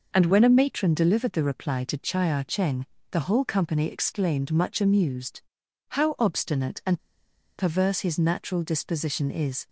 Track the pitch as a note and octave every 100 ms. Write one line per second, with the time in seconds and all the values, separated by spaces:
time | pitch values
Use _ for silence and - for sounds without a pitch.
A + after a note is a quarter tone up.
0 | _ G3 E3+ G3+ A#3+ B3 C#4+ - F3 D#3
1 | E3 A3 A#3 - C#3+ C3+ - B2+ B2+ C#3+
2 | - F#3 F3 C#3+ C#3 - F3 B2+ C3+ -
3 | _ F3 C#3+ A3+ C4+ G3 E3+ D3+ D#3 -
4 | - - F#3 C#3+ C#3 D#3+ F#3 - G3 G3+
5 | E3 B2+ B2+ - _ _ _ _ _ -
6 | D#4 - A3 - - C#3 C3 - - F3+
7 | _ _ _ _ _ - F3+ E3+ F#3+ F#3+
8 | F#3 D#3+ E3 F3 - F3+ D#3+ D#3+ - D#3+
9 | D3+ - C#3 E3+ D3 C3 -